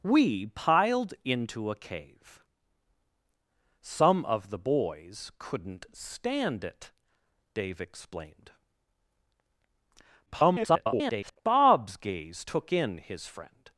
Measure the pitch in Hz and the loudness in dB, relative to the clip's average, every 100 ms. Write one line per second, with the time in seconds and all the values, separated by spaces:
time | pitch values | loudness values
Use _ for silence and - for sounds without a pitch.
0 | 185 294 220 101 107 - - 160 214 247 | 4 4 4 0 -6 -2 4 4 4 0
1 | 220 - 131 123 117 113 107 104 - 87 | -4 -8 -2 -2 -2 -4 -6 -6 -8 -12
2 | 71 _ - - _ _ _ _ _ _ | -12 _ -20 -20 _ _ _ _ _ _
3 | _ _ _ _ _ _ _ _ - - | _ _ _ _ _ _ _ _ -16 4
4 | 160 190 - 110 98 101 113 143 92 76 | 4 4 0 -4 -4 -8 0 0 0 -6
5 | 85 104 - _ - 123 90 92 - - | -16 -16 -18 _ -8 -8 -8 -12 -16 -18
6 | - - 240 285 226 110 90 - - _ | -16 -8 -4 -2 -2 -4 -8 -10 -20 _
7 | _ _ _ _ _ - 95 90 87 - | _ _ _ _ _ -8 -6 -8 -12 -12
8 | - 87 78 - - _ _ _ _ _ | -12 -12 -12 -18 -20 _ _ _ _ _
9 | _ _ _ _ _ _ _ _ _ - | _ _ _ _ _ _ _ _ _ -20
10 | - _ _ - 165 180 220 - - - | -20 _ _ 4 4 4 2 2 2 -2
11 | 285 107 101 _ 220 254 277 175 98 95 | -2 -4 -8 _ 2 6 8 6 2 -8
12 | 104 90 78 87 - 160 - 180 131 82 | -6 -6 -8 -14 -4 -6 0 0 0 -6
13 | - 92 - - 78 _ - | -12 -12 -12 -16 -18 _ -20